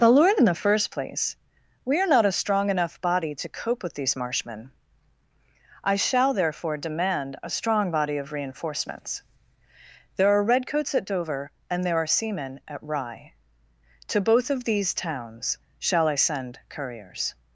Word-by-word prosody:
the 230 - +9
lord 305 - +8
In - - +8
the 175 -6 +4
first 205 +4 +2
place, - - -3 0.5
we 280 +8 +2
are 385 - +2
not 255 - +6
a 200 - +4
strong 200 +3 +1
enough 175 -3 -1
body 175 -4 0
to - - -5
cope 235 -2 -4
with 175 - -5
these 135 -4 0
Marshmen. 125 -2 -4 1.1
I 195 - +3
shall 255 +6 +3
therefore 160 - -1
demand 155 -3 -2
a - - -8
strong 215 -5 +1
body 150 -2 0
of 140 0 -6
reinforcements. 145 +1 -5 0.9
There 195 +1 +4
are 205 0 +5
redcoats 265 +6 +1
at - - +1
Dover 160 -8 -3 0.2
and 180 0 -1
there 175 -2 +1
are 160 -1 0
seamen 150 -9 -1
at 145 - -9
Rye. 140 -6 -6 0.7
To 210 - +1
both 230 +5 +4
of 270 -3 -1
these 205 -5 +1
towns 120 -7 -3 0.2
shall 165 -4 +2
I 150 - +1
send 135 -3 +1
couriers. 125 -7 -6
170 Hz, 160 wpm, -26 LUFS, 145-210 Hz, 1.1 s, the